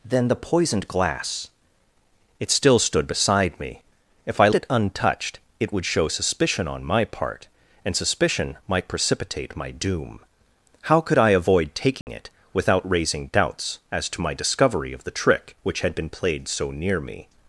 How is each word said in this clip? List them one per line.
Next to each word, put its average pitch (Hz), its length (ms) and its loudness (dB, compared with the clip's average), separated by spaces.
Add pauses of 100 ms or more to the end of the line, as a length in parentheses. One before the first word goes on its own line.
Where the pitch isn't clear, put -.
Then 123 240 0
the 120 80 2
poisoned 143 520 0
glass! 85 600 -2 (880)
it 107 100 -6
still 127 300 6
stood 80 260 2
beside 92 540 0
me; 65 240 -10 (420)
if - 140 -4
I 107 140 8
it 208 160 0
untouched 104 680 0 (180)
it 110 140 -2
would 92 140 -2
show - 240 0
suspicion - 580 -2
on 67 160 -8
my 98 220 0
part, - 420 -8 (380)
and - 100 -2
suspicion - 640 -2 (100)
might 92 220 -2
precipitate - 680 -4
my 67 160 -8
doom. 69 480 -4 (640)
How 160 160 4
could 156 180 2
I 113 120 6
avoid 90 460 4
taking - 360 -2
it - 180 -14 (220)
without 92 380 2
raising 80 380 0
doubts - 520 0 (100)
as 85 200 -4
to - 120 -6
my 76 120 -2
discovery 73 580 0
of 65 140 -14
the - 100 -10
trick - 480 0
which - 180 -2
had 87 140 -2
been 82 140 -6
played 76 400 -4
so 71 220 -4
near 85 280 -2
me? 60 300 -12 (200)